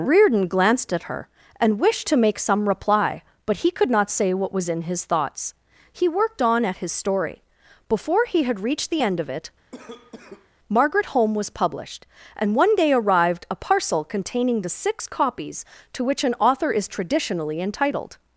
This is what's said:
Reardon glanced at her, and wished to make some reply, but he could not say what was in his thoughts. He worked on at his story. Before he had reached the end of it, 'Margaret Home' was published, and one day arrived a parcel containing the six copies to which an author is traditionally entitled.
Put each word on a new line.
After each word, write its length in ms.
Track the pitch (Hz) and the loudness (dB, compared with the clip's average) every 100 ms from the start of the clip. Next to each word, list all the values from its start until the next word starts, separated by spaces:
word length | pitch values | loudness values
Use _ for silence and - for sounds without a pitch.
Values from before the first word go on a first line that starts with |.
Reardon 460 | 240 349 415 220 185 | 4 6 6 4 2
glanced 440 | 185 190 247 - | 2 4 2 0
at 120 | 175 | -4
her, 240 | - 131 - _ _ - | -4 -10 -10 _ _ 0
and 200 | 220 208 | 0 4
wished 280 | 370 - - | 2 0 0
to 100 | 277 | 2
make 220 | 214 208 | 2 0
some 280 | - 202 208 | -2 0 2
reply, 540 | 190 - 208 165 - _ _ | 0 2 2 2 -4 _ _
but 120 | - 202 | -4 0
he 140 | 349 | 0
could 180 | - 302 | 0 2
not 220 | 226 202 | 2 0
say 220 | - 196 | 0 0
what 200 | 185 190 | 0 -2
was 160 | 190 175 | -4 -2
in 140 | 165 | -4
his 220 | 165 180 | -4 -6
thoughts. 480 | - 165 143 - - _ _ _ _ | -2 -2 -2 -6 -14 _ _ _ _
He 160 | - 359 | -2 -2
worked 320 | 339 440 - | 0 -2 0
on 240 | 240 233 | 0 2
at 120 | 214 185 | 0 -4
his 140 | 175 | -8
story. 520 | - 202 196 165 - _ _ _ _ _ | -4 -2 -2 -2 -8 _ _ _ _ _
Before 380 | 220 - 370 | -2 2 0
he 180 | 480 349 | 2 0
had 180 | 254 208 | 0 -2
reached 280 | 214 302 - | -4 -4 -4
the 140 | 320 | -2
end 180 | 220 170 | 0 -2
of 100 | 143 | -4
it, 200 | 139 - _ _ - - 240 - - - - _ _ _ | -8 -12 _ _ -20 -18 -20 -20 -20 -20 -20 _ _ _
'Margaret 380 | 214 294 392 - | 2 4 2 0
Home' 280 | 262 220 | 0 2
was 140 | 214 208 | 0 -4
published, 580 | - 175 - - - - - - - | -2 -2 -2 -12 -16 -20 -20 -20 -4
and 180 | 208 | 0
one 200 | 220 370 403 | 4 4 4
day 160 | 311 | 4
arrived 520 | 262 202 185 175 175 - | 4 4 4 4 0 -6
a 60 | 190 | -10
parcel 480 | - 392 - 165 | 0 0 2 -4
containing 560 | 156 202 - 247 247 233 | -2 -6 -4 -2 0 0
the 80 | 175 | -4
six 400 | - 392 440 - | -6 -6 -6 -10
copies 560 | - 277 - 151 185 - - _ | -2 -2 -2 -12 -12 -16 -20 _
to 140 | - | -4
which 180 | 247 277 | -2 0
an 120 | 262 - | -2 2
author 320 | 220 262 302 | 2 2 0
is 160 | 220 190 | -2 -4
traditionally 760 | - 175 311 - 180 151 156 | -8 -2 -2 -2 -4 -4 -4
entitled. 560 | 185 - 285 247 - - _ | -6 -2 -2 -2 -8 -18 _